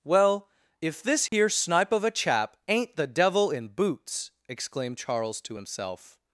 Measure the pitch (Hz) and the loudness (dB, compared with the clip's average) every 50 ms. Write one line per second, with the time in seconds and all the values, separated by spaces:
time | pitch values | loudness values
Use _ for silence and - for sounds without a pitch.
0 | _ 143 170 190 202 202 202 202 202 _ _ _ _ _ _ _ - 160 156 - | _ 4 4 6 6 4 2 0 -6 _ _ _ _ _ _ _ -6 -6 -6 -4
1 | - 233 302 294 - - 226 214 214 214 - - - 175 170 175 196 - 226 214 | -2 0 0 0 0 0 2 2 2 2 2 -2 0 2 2 2 4 4 0 0
2 | 196 226 220 - - 170 127 110 107 - _ _ _ - 208 233 240 - _ 160 | 0 -2 -2 0 0 2 2 2 0 -2 _ _ _ -2 0 0 0 -4 _ -4
3 | 151 135 117 156 180 190 180 202 208 175 151 123 113 107 101 - 202 196 139 - | -4 -2 2 2 2 4 4 2 2 2 0 -4 -6 -8 -4 -2 0 0 0 -4
4 | _ - - - - - _ _ _ - 123 - - - - 139 127 123 123 - | _ -10 -10 -10 -10 -12 _ _ _ -14 -12 -10 -10 -8 -6 -6 -6 -6 -6 -8
5 | - - 123 113 113 110 107 - - - 110 101 98 - - - 101 92 90 - | -6 -2 -2 -2 -2 -2 -6 -8 -12 -12 -12 -12 -12 -12 -8 -6 -6 -6 -8 -10
6 | - - - _ _ _ | -14 -20 -20 _ _ _